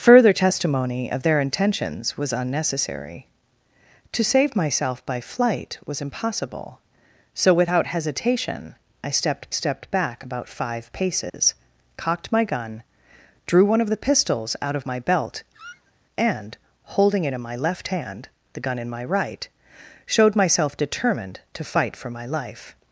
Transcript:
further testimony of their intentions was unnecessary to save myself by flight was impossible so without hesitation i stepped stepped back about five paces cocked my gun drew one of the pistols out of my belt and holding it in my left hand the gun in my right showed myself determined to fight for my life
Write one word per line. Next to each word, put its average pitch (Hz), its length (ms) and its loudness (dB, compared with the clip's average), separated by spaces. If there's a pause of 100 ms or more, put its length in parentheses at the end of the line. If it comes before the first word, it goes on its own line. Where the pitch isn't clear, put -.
further 240 320 10
testimony 131 760 0
of 131 100 -2
their 156 180 4
intentions 139 760 -2
was 139 160 -2
unnecessary 127 920 -4 (840)
to 233 100 0
save 277 320 2
myself 143 500 -2
by 123 160 -4
flight - 640 -4
was 147 160 -6
impossible 143 800 -8 (560)
so 190 180 4
without 170 320 2
hesitation 156 880 -4 (300)
i 143 80 -6
stepped - 400 -2
stepped - 420 -4
back 151 320 -2
about 123 260 -8
five 117 440 -6
paces - 600 -2 (420)
cocked - 360 -4
my 226 120 2
gun 117 380 -4 (640)
drew 185 220 6
one 220 140 4
of 214 100 0
the 214 120 -4
pistols 127 600 0
out 143 120 -2
of 135 140 -4
my 127 140 -4
belt 135 420 0 (760)
and 117 400 -2 (240)
holding 202 420 2
it 139 80 0
in 127 80 -4
my 120 160 -8
left 156 320 -4
hand 123 400 -6 (240)
the 131 80 -8
gun 127 180 -4
in 120 120 -6
my 120 120 -6
right 135 460 -4 (560)
showed 220 320 4
myself 175 400 2
determined 139 640 -2 (140)
to 151 100 -8
fight 131 320 -2
for 120 140 -10
my 120 160 -10
life 127 480 -8 (160)